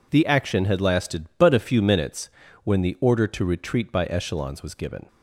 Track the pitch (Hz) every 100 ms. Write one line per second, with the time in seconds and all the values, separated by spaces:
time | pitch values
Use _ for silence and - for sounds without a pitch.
0 | _ 147 160 143 - 98 95 95 95 90
1 | - 85 80 _ 175 123 - 123 101 95
2 | 69 - - _ - - - 98 90 -
3 | 127 117 107 - 90 87 - 123 - 92
4 | 87 87 - 82 67 69 76 - 76 50
5 | 50 _